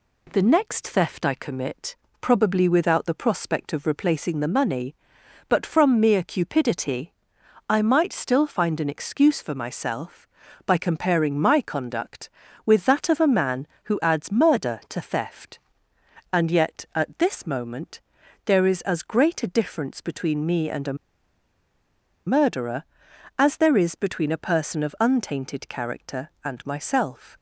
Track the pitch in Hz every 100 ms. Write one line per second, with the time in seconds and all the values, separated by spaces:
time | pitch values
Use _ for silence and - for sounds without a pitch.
0 | _ _ - 202 202 330 440 - - -
1 | 160 - 147 131 - 131 127 - - -
2 | _ _ - 226 202 180 180 175 170 165
3 | - 160 247 190 - 160 - 147 160 147
4 | 185 160 - 160 151 233 254 127 127 _
5 | _ _ _ - _ 226 - 320 285 233
6 | 220 202 175 185 175 320 269 190 - 127
7 | 156 _ _ _ _ - - 214 214 262
8 | - - - 254 302 - 170 156 143 -
9 | - - 294 - - 139 120 - 127 117
10 | 165 - _ _ - - - 175 - 160
11 | 185 175 151 143 190 294 - 143 123 113
12 | - - - _ - - - 214 - 277
13 | - 320 311 220 135 127 143 _ - 208
14 | 165 160 - 208 320 247 131 110 - 175
15 | - 151 110 - - - _ _ _ _
16 | _ - _ 175 165 170 160 - - 160
17 | - - 359 - - 135 120 123 170 -
18 | _ _ _ _ - 190 190 185 - 175
19 | - 226 320 - 190 233 185 - 139 -
20 | - - 160 151 160 175 156 139 143 139
21 | _ _ _ _ _ _ _ _ _ _
22 | _ _ - 269 294 135 120 123 - _
23 | _ - - - 285 - 320 247 175 -
24 | 185 - 151 160 - 165 147 156 147 -
25 | 233 262 - 139 131 135 - - 120 123
26 | - 131 147 _ 143 127 139 143 - 269
27 | 156 120 - -